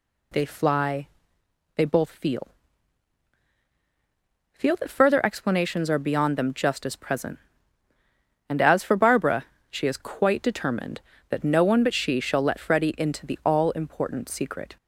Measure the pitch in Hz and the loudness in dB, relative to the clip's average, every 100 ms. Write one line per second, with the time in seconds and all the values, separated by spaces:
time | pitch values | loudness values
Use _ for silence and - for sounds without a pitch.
0 | _ _ _ 147 147 - 156 143 143 139 | _ _ _ -4 -4 0 2 2 0 -4
1 | 143 _ _ _ _ _ _ - 156 165 | -10 _ _ _ _ _ _ -2 0 2
2 | 156 - 160 123 - _ _ _ _ _ | 0 -4 -6 -4 -10 _ _ _ _ _
3 | _ _ _ _ _ _ _ _ _ _ | _ _ _ _ _ _ _ _ _ _
4 | _ _ _ _ _ _ 277 349 - - | _ _ _ _ _ _ 0 0 -4 4
5 | 277 277 208 - - 185 175 175 160 151 | 4 6 0 -2 -2 0 0 -2 0 0
6 | 143 147 147 139 131 131 143 135 135 - | 0 0 2 0 -2 0 -2 -2 -8 -10
7 | - 135 - - _ _ _ _ _ _ | -6 -6 -6 -14 _ _ _ _ _ _
8 | _ _ _ _ _ 143 143 180 - 202 | _ _ _ _ _ 2 4 4 2 4
9 | 220 240 156 120 - _ _ - 139 131 | 4 4 2 -2 -6 _ _ -4 -4 -4
10 | - - 196 208 247 - 143 120 - - | -12 -2 0 0 -2 -4 -4 -4 -8 -14
11 | _ _ _ - 151 156 180 233 240 - | _ _ _ -4 0 2 4 4 2 -2
12 | - 131 - 143 139 - - 160 160 - | -2 -2 0 0 0 -2 -2 0 0 -2
13 | 156 139 - - - 156 160 - 156 - | -4 -4 -8 -2 0 2 0 -2 -8 -6
14 | 143 131 - - - - - - | -6 -6 -10 -8 -8 -8 -14 -18